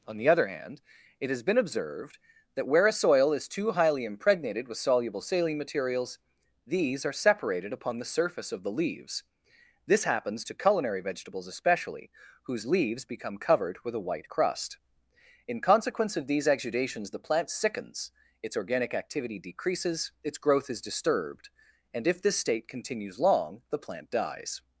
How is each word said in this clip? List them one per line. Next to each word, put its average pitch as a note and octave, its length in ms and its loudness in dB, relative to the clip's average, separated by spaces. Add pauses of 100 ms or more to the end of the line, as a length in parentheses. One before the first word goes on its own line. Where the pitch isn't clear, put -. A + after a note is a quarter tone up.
On A2 100 -10
the A2+ 120 4
other D#3+ 180 6
hand, F#2 340 -12 (380)
it C3+ 100 -4
has B2+ 140 -2
been G3+ 140 2
observed, A2+ 600 -4 (380)
that B2 120 -4
where E3 200 6
a G#3+ 60 4
soil D3 380 6
is C#3+ 160 -2
too G#3 240 -4
highly D#3+ 320 2
impregnated G#2 640 0
with A2+ 100 -8
soluble A#2+ 440 2
saline E3+ 360 0
materials, B2+ 640 -2 (460)
these C#3 400 0
are C#3+ 80 -2
separated G#2 580 2
upon B2 280 -6
the B2 60 -6
surface E3 460 -2
of F#2+ 120 -8
the G2+ 80 -2
leaves. G#2+ 520 -4 (600)
This G#3 180 4
happens A2+ 400 -2
to - 100 -10
culinary C#3 480 2
vegetables F#2 460 -8
especially, - 640 0 (320)
whose A2 220 -4
leaves C3+ 400 2
become A2 320 -10
covered G2+ 460 2
with A#2 120 -6
a A2+ 40 -2
white E2+ 300 -4
crust. - 480 -2 (720)
In A#2 140 -6
consequence G#3+ 560 4
of C#3+ 100 -4
these C#3+ 200 2
exudations B2 640 0
the G#2+ 80 -8
plant D#3+ 300 -2
sickens, - 640 -4 (320)
its A2 140 -6
organic A#2 360 -2
activity A2+ 460 -6
decreases, E3 720 -4 (120)
its D3 140 -6
growth C#3 320 2
is A#2 120 -6
disturbed; G2 680 -2 (440)
and A#2 140 -2
if F3 140 0
this G3+ 160 2
state A2+ 300 -2
continues G#2 520 -8
long, A2+ 500 2
the D3 100 -2
plant D2+ 300 -12
dies. F2 520 -4 (200)